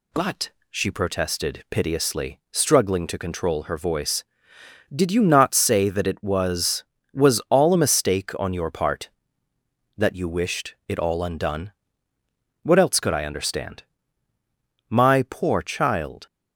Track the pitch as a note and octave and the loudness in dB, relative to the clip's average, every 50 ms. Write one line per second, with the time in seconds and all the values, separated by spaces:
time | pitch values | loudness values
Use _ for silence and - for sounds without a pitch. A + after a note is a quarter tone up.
0 | _ _ _ D#3 F3+ G3 - _ - - _ _ _ _ - - - G#2 F2+ - | _ _ _ -4 -4 -4 -6 _ -10 -12 _ _ _ _ -8 -4 -4 -4 -2 -2
1 | F#2 E2+ - - D#2+ - - - - D2+ C#2 - - _ - A2 E2+ D#2+ E2 D#2+ | -4 -2 -2 -4 -4 -4 -4 -4 -4 -6 -6 -8 -14 _ -4 -2 -2 -2 -2 -2
2 | - - - D#2 C2+ C2 C#2+ _ _ _ - - - - D#3 C#3 A2 F#2+ F#2+ F2+ | -4 -4 -4 -4 -6 -6 -10 _ _ _ -4 -4 2 6 6 4 6 4 -2 -2
3 | E2+ - - E2+ - F2 E2 - - F2+ D#2+ D2+ C#2+ - E2+ D2+ - F2+ D#2+ D2 | -2 -4 -8 -6 -6 -8 -6 -2 -2 0 0 -2 -2 -6 -6 -4 -2 -2 -2 -2
4 | D2 - - - - _ _ _ _ _ - - - - - - _ _ C#3+ C#3 | -2 -4 -4 -4 -6 _ _ _ _ _ -20 -20 -20 -20 -20 -20 _ _ -2 -2
5 | F#3+ F3 F#3+ B3 A3 F3 D3+ C#3 C3+ - - - - - A2+ G2+ G2 G#2 F2+ G#2 | 0 2 4 4 4 6 6 6 6 4 2 0 2 4 4 4 2 2 0 0
6 | F2+ F#2+ F2+ - - G2 G2 F#2+ F#2 F#2 F2+ F2 E2+ - - - _ _ _ _ | -2 -2 -4 -4 -4 -2 0 0 0 0 -2 -2 -2 -2 -4 -4 _ _ _ _
7 | _ _ _ C3+ C#3 C#3+ A#2 G2+ - _ A#2+ C3+ D3 E3 F#3+ F3 D#3 B2+ - - | _ _ _ 4 4 4 4 4 0 _ 4 4 4 4 4 4 2 2 2 0
8 | - G#2 F#2 G2 G2 - - - G2 F#2 F#2 F2 E2 D#2+ - - E2 D2+ C#2 - | 2 0 0 0 -2 -6 -8 -6 -4 -4 -2 -4 -4 -6 -4 -2 -2 -2 -2 -4
9 | - _ _ _ _ _ _ _ _ _ _ _ _ _ _ _ _ _ _ - | -8 _ _ _ _ _ _ _ _ _ _ _ _ _ _ _ _ _ _ 0
10 | G#2 G2 - F#2 F2+ E2+ E2 F2 F2 F2+ - - - - - _ _ - G2+ - | 0 0 0 -2 -6 -4 -2 -2 -2 -2 -4 -8 -8 -12 -18 _ _ -6 -4 -2
11 | E2 E2+ E2 E2+ F2 F2 E2 D2+ F#2 D#2+ D2+ D#2 F2+ G#2 _ _ _ _ _ _ | -2 -2 -2 -2 -4 -4 -4 -4 -4 -4 -4 -6 -8 -12 _ _ _ _ _ _
12 | _ _ _ _ _ _ _ _ _ _ _ _ _ - F3 F#3 F3+ C#3 - - | _ _ _ _ _ _ _ _ _ _ _ _ _ 4 4 4 4 4 2 -2
13 | - G#2+ E2 D2+ D2+ D2+ D2 C#2+ - - - D2+ B1 - - - _ _ _ _ | -2 -2 -2 -2 -4 -4 -6 -6 -8 -6 -6 -6 -8 -8 -16 -20 _ _ _ _
14 | _ _ _ _ _ _ _ _ _ _ _ _ _ _ _ _ _ _ G#2+ A#2 | _ _ _ _ _ _ _ _ _ _ _ _ _ _ _ _ _ _ 2 4
15 | B2 C3 C3+ C3+ B2 _ - - G3 D#3+ A#2 F2 E2 - - - D#3+ C3+ A2 E2+ | 4 6 4 4 0 _ -6 -4 -2 0 0 0 -2 -4 -6 -4 -2 -2 -2 -2
16 | D2+ C2+ A#1+ - - _ _ _ _ _ _ | -4 -6 -10 -16 -20 _ _ _ _ _ _